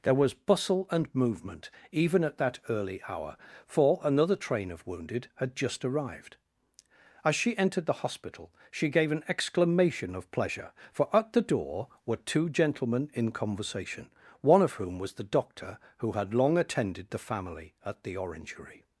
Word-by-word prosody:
There 130 Hz, -, +5 dB
was 135 Hz, -2 st, +4 dB
bustle 190 Hz, -1 st, +2 dB
and 165 Hz, -2 st, 0 dB
movement 120 Hz, -8 st, -2 dB, 0.2 s
even 170 Hz, +3 st, +3 dB
at 150 Hz, 0 st, -3 dB
that 130 Hz, -3 st, 0 dB
early 100 Hz, -4 st, -3 dB
hour, -, -, -8 dB, 0.3 s
for 155 Hz, +4 st, +5 dB
another 150 Hz, +6 st, +4 dB
train 110 Hz, -, -3 dB
of 85 Hz, -, -14 dB
wounded 90 Hz, +8 st, -7 dB
had 130 Hz, 0 st, -4 dB
just 135 Hz, 0 st, -3 dB
arrived. 135 Hz, 0 st, -4 dB, 0.9 s
As 155 Hz, -1 st, +4 dB
she 235 Hz, +6 st, +1 dB
entered 190 Hz, -2 st, +1 dB
the -, -, -1 dB
hospital -, -, -8 dB, 0.2 s
she 160 Hz, -, 0 dB
gave 155 Hz, 0 st, +4 dB
an 155 Hz, 0 st, -1 dB
exclamation 175 Hz, -, +2 dB
of 90 Hz, 0 st, -11 dB
pleasure, -, -, -3 dB, 0.2 s
for 145 Hz, +7 st, 0 dB
at 220 Hz, 0 st, +4 dB
the 235 Hz, -, +6 dB
door -, -, -2 dB, 0.2 s
were -, -, 0 dB
two 160 Hz, +1 st, 0 dB
gentlemen 140 Hz, -3 st, +1 dB
in 115 Hz, -2 st, 0 dB
conversation, 105 Hz, -3 st, -6 dB, 0.3 s
one 175 Hz, +7 st, +9 dB
of 165 Hz, -, +1 dB
whom 90 Hz, -2 st, -7 dB
was 95 Hz, +1 st, -7 dB
the -, -, -9 dB
doctor -, -, -2 dB, 0.2 s
who 110 Hz, -2 st, -3 dB
had 100 Hz, 0 st, -3 dB
long 135 Hz, +7 st, +5 dB
attended 105 Hz, -, -1 dB
the -, -, -5 dB
family 90 Hz, -8 st, -8 dB
at -, -, -8 dB
the -, -, -7 dB
Orangery. -, -, -10 dB
140 Hz, 165 wpm, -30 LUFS, 110-170 Hz, 0.9 s, one